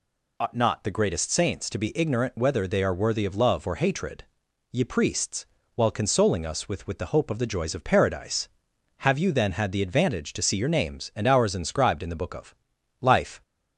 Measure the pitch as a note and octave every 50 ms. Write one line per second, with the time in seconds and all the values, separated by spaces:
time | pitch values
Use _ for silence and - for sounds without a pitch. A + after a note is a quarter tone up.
0 | _ _ _ _ _ _ _ _ A#2 - - A#2 A#2+ A2 D#2+ - - G#2+ F2+ G#2+
1 | G#2+ G2 E2 D#2+ - - - - - C#3+ F#2 - - - - G#2+ G#2 G#2 - -
2 | E3 D#3+ C3 A#2 B2+ B2 _ A2+ A#2+ C#3 C3+ A2+ F#2+ F#2 G#2+ G2 F#2 F#2+ F#2 F2
3 | G#2 A2+ A2 A2 G#2 F#2+ F#2 G2+ A#2+ A#2+ F#2+ D2+ - F#2+ E2+ - D#3 G3 - -
4 | - D2 - - - _ _ _ _ _ _ _ _ _ - B2 B2 - - A#3
5 | A3+ - - - - - - - - _ _ _ _ _ _ - A2+ G#2+ - -
6 | A2 G2 - - G3+ A3 C#3 F2 D#2+ D#2+ D#2+ - - - G2+ - - - F#2+ -
7 | - - - D3+ C#3+ - G#2+ G#2+ B2 A2+ G#2 F2+ D#2+ D#2 - E2+ _ - G3 G3+
8 | C#3+ F#2 E2 - - - - - - _ _ _ _ _ _ _ _ _ _ _
9 | - C#3 C3+ C#3 F3+ G3+ C#3+ B2+ G#2+ G2+ F2+ - G#2+ F#2+ F#2+ G2 G2 F#2 F2 C#3
10 | F#3 F3+ G#2+ E2+ D2 - - - G#2 - - F#2+ A2 D3+ E3+ D3+ F#2+ D2 C#2+ C2
11 | - - _ A2 G#2 B2 C3+ B2+ A#2 G2+ G2 F#2+ E2+ - - - C3 G#2 F2 D#2+
12 | - F2 E2+ D#2 F#2 - - - - - _ _ _ _ _ _ _ _ _ _
13 | A#2 B2+ B2 F2+ D2 - - - _ _ _ _ _ _ _